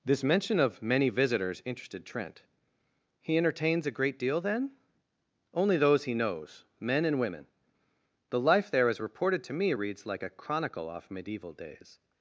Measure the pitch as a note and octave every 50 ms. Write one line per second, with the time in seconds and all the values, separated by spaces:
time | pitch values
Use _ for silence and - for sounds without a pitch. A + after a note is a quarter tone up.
0 | _ B2 C#3 C3 - C3+ D#3+ F#3+ - - A3+ F3+ C#3+ A#2+ - - G#2+ A2+ B2+ C3+
1 | C#3 C3 G2 A#2+ C3+ B2 A#2+ G2+ F#2+ F#2 F2+ - _ B2 A#2+ - - - - F#2
2 | - - - A#2+ G2 D#2+ - - _ _ _ _ _ _ _ _ _ _ _ _
3 | _ _ _ _ _ - D#3+ D#3+ E3+ E3 D#3 - D#3 D#3+ E3 E3+ C#3+ C#3+ A#2 -
4 | C3+ C#3 C3 C3+ B2+ B2+ C#3+ E3+ E3+ G3+ G#3 A#3+ C4+ C4+ - _ _ _ _ _
5 | _ _ _ _ _ _ _ _ _ _ - E3+ F#3+ G#3 F#3+ D3+ D3 C#3+ D3 C3+
6 | - C3 A#2+ A2+ A#2 G#2+ F2+ D#2+ D2+ - - - - _ _ _ - A#2 B2+ D3
7 | E3+ D#3+ D3+ C3 B2 G#2 E2+ D2+ C2+ _ _ _ _ _ _ _ _ _ _ _
8 | _ _ _ _ _ _ - B2 B2 D3+ F3 G3+ G3 - - C3 B2 A#2 A2+ -
9 | A2 G#2+ _ - F3+ F#3+ F#3 F3 - - C3+ E3 G3 F#3+ C#3 G2+ G2+ G2+ G2 -
10 | - G#2 G2 F#2 - F#2 _ - - - D3 D#3+ D#3+ A#2+ - F#2 D#2+ E2 E2+ E2+
11 | - _ G2 F#2+ F2 G2+ G#2+ G2+ F2 F2 D2+ C#2+ E2 D#2 - - - - - _
12 | _ _ _ _